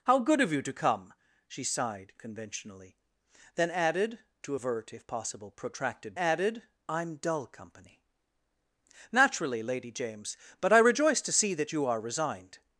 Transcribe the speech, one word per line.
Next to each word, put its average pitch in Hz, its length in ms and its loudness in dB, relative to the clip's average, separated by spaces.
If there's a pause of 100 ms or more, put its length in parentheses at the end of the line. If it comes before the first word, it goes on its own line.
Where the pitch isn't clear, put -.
"How 262 140 6
good 277 220 4
of 196 100 4
you 143 120 2
to 135 100 -6
come!" 110 400 0 (340)
she - 160 -12
sighed 107 540 -4
conventionally; 104 800 -14 (580)
then 170 140 2
added, 175 500 0 (240)
to 143 120 -4
avert, 120 400 -2
if 117 140 -16
possible, 110 440 -8
protracted 117 680 -6
added, 180 500 0 (260)
"I'm 165 260 -4
dull 151 320 -4
company." 92 560 -20 (1080)
"Naturally, 175 520 2
Lady 120 280 -4
James; 110 440 -8 (240)
but 185 140 4
I 226 60 10
rejoice 240 420 4
to - 100 -6
see 196 220 2
that 147 180 -2
you 151 140 0
are 113 160 0
resigned." 117 580 -6 (200)